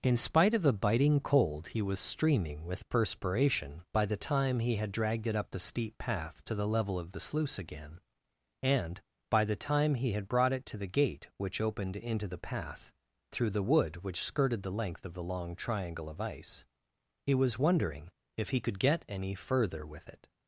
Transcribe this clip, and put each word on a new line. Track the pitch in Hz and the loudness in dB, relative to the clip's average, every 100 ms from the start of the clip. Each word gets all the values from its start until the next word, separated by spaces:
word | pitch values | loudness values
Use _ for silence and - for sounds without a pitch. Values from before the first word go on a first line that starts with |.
In | 127 120 | 4 4
spite | - 156 196 | 6 6 4
of | 220 | 4
the | 160 | 2
biting | 101 104 117 143 147 | 4 2 4 4 4
cold | - 143 87 73 - | 4 4 4 0 -4
he | 113 | -2
was | 101 98 | -2 0
streaming | - - 160 131 80 76 | 0 2 2 2 0 -4
with | 85 90 - | -6 -6 0
perspiration | 120 110 - 92 98 139 - 71 76 - | 0 2 0 -2 2 2 2 -4 -12 -2
by | 107 104 | 0 0
the | 104 | -2
time | - 139 135 127 | 0 0 2 0
he | 117 107 | 0 0
had | 107 | -2
dragged | 98 110 113 110 | 0 0 0 0
it | |
up | 104 - | -2 -2
the | 104 | -2
steep | - - 113 _ | -2 -2 -4 _
path | - 98 80 - | -4 -4 -6 -12
to | - | -6
the | 104 104 | -2 2
level | 113 101 92 | 2 0 -2
of | 87 | -4
the | 82 | -4
sluice | - 151 151 - | -2 -2 -2 -4
again, | 82 80 76 80 _ _ _ _ _ _ | -6 -10 -10 -14 _ _ _ _ _ _
and | 131 139 85 87 _ _ _ | 0 0 0 -8 _ _ _
by | 110 | 2
the | 107 | 2
time | 104 - 147 151 | 0 0 2 2
he | 131 127 | 2 0
had | 104 98 | -2 0
brought | 123 127 | 2 2
it | 131 | 0
to | - 104 | -4 -4
the | 98 | -2
gate | 143 131 - - - | 2 2 0 -14 -6
which | 98 - | -4 0
opened | 110 107 95 92 | -2 0 -4 -4
into | 120 110 101 | -2 -2 -2
the | 90 | -6
path | - 120 78 - - _ _ _ _ | -4 -6 -6 -12 -18 _ _ _ _
through | - 117 | -2 0
the | 101 98 | 0 2
wood | 151 90 82 | 2 2 -4
which | 95 90 | -6 -2
skirted | - - 135 113 | -2 0 0 0
the | 95 | -2
length | 101 101 - | -2 -4 -6
of | 92 | -8
the | 90 | -6
long | 87 92 85 85 | -4 -4 -4 -6
triangle | - 107 90 82 78 | -4 -2 -2 -6 -8
of | 80 | -6
ice | 104 - - - - _ _ _ _ _ - | -6 -6 -8 -8 -10 _ _ _ _ _ 0
he | |
was | 131 131 113 | 2 2 2
wondering | 147 180 92 73 80 _ _ - | 2 4 0 -4 -12 _ _ -6
if | 107 | -2
he | 127 | 0
could | - 98 | -2 0
get | 131 160 - | 2 2 -4
any | 98 95 | -6 -4
further | 95 - 131 101 - | -6 0 2 2 -2
with | 85 76 - | -8 -12 -14
it. | - - _ | -18 -20 _